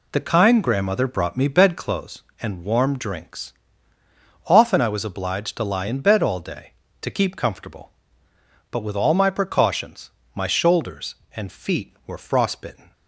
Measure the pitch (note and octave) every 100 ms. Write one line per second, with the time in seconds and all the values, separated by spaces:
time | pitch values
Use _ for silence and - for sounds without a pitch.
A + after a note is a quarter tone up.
0 | _ C#3+ - E3+ G#3 A#3+ D3 G2+ F#2+ F#2+
1 | C3 - F2 - C#3+ D#3 F#3+ F3 - F2
2 | - - _ _ A2 F2+ F2+ A2+ C3+ C3+
3 | G#2+ E2+ D2+ - - _ _ _ _ _
4 | _ _ _ _ - F#3 A#3 E3+ A#2 G#2
5 | G#2+ F#2+ F#2 F#2+ G#2+ - G#2 F#2+ G2 C3
6 | D#3+ G#3+ C#3 F2+ E2 D2+ - _ _ _
7 | - - G3 - A#2+ F#2+ - - - _
8 | _ _ _ _ _ _ _ A#2 G#2+ G2
9 | A#2 F#3 G3 G3 F#3+ - G#2+ - - -
10 | - _ _ - F#2+ - E3 F3 G#2+ D2
11 | - - _ - F#2+ - - D#3+ - _
12 | - F2 - C3 A2+ - E2 - - _